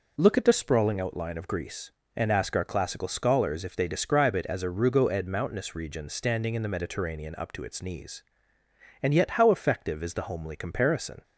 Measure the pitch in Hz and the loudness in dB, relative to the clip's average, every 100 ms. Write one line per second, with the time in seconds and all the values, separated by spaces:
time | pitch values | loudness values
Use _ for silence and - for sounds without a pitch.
0 | _ - 185 240 - - - 120 107 101 | _ 4 6 6 4 4 2 4 4 0
1 | 92 - 85 82 90 92 65 - - _ | -4 -4 -6 -6 -4 -4 -4 -12 -16 _
2 | _ - 110 101 92 - 87 101 90 - | _ -4 2 2 2 -2 0 -2 -2 -4
3 | 92 - 123 135 87 78 95 - 90 - | -6 -2 2 2 2 -2 -6 -2 -2 -2
4 | - 147 135 98 - 92 92 92 123 135 | 0 2 2 0 -2 -4 -4 2 2 4
5 | 127 98 90 98 131 107 - 82 80 78 | 2 0 -2 -4 -4 -6 -8 -8 -8 -8
6 | 73 - 123 113 113 113 107 92 87 - | -10 -4 -2 -2 -2 -2 -4 -4 -4 -4
7 | 87 78 78 80 82 - 62 - 92 85 | -4 -6 -8 -8 -8 -8 -10 -8 -8 -8
8 | - - _ _ _ _ _ _ - _ | -10 -16 _ _ _ _ _ _ -20 _
9 | 139 151 - - 269 196 - 120 - 78 | 2 4 4 6 6 6 2 0 -4 -4
10 | 85 - - 85 80 76 85 - 131 160 | -4 -6 -6 -8 -8 -8 -8 0 0 0
11 | - - _ | -6 -12 _